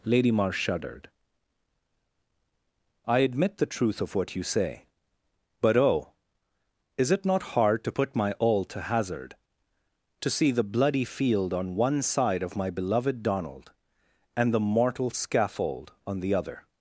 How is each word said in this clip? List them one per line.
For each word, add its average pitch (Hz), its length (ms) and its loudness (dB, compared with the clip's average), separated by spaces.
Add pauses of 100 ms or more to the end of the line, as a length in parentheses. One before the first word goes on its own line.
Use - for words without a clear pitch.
Lady 123 280 4
Mar 101 200 2
shuddered. 80 580 -4 (2000)
"I 120 140 2
admit 135 380 0
the - 80 2
truth - 360 0
of 95 140 -4
what 92 200 -2
you 92 60 -2
say. 85 460 -2 (760)
But 110 160 4
oh! 117 360 2 (840)
is 131 140 0
it 196 140 0
not 190 280 0
hard 113 320 4
to 107 80 -2
put 135 260 -2
my 101 180 0
all 110 320 2
to - 160 -12
hazard; 87 540 -4 (840)
to - 80 -4
see 143 220 2
the 120 120 2
bloody 127 420 0
field 101 480 0
on 92 220 -4
one 131 280 0
side 101 400 0
of 87 120 -8
my 95 140 -2
beloved 110 540 -2
Donald, 85 480 -4 (640)
and 120 180 2
the 113 60 2
mortal 117 500 0
scaffold 87 840 -4 (120)
on 98 140 -4
the 95 160 0
other?" 73 320 -6 (140)